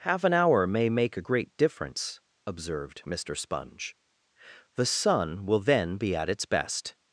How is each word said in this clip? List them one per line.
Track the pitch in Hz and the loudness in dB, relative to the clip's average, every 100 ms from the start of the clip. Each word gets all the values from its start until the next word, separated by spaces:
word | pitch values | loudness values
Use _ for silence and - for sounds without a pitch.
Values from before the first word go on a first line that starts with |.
'Half | 185 185 | 0 2
an | 185 | 4
hour | 175 175 117 | 4 6 6
may | 90 110 117 | 4 2 2
make | 117 120 | 2 0
a | - | -2
great | 90 123 - - | -2 -2 -2 0
difference,' | 147 - 71 64 - - _ _ - | 0 0 -10 -8 -10 -12 _ _ -12
observed | 87 82 76 71 - | -10 -8 -8 -8 -14
Mister | 73 87 - | -10 -8 -6
Sponge. | 73 - 73 65 60 - _ _ _ _ _ - - _ - | -10 -6 -8 -8 -14 -14 _ _ _ _ _ -20 -20 _ -4
'The | |
sun | 127 - 214 151 82 92 | -2 0 2 2 0 -6
will | 98 107 | 0 0
then | 101 135 85 95 | 4 2 0 -2
be | 107 | -2
at | 82 80 | -2 -2
its | 104 | -4
best.' | - 87 71 - - _ _ | -2 -4 -2 -10 -10 _ _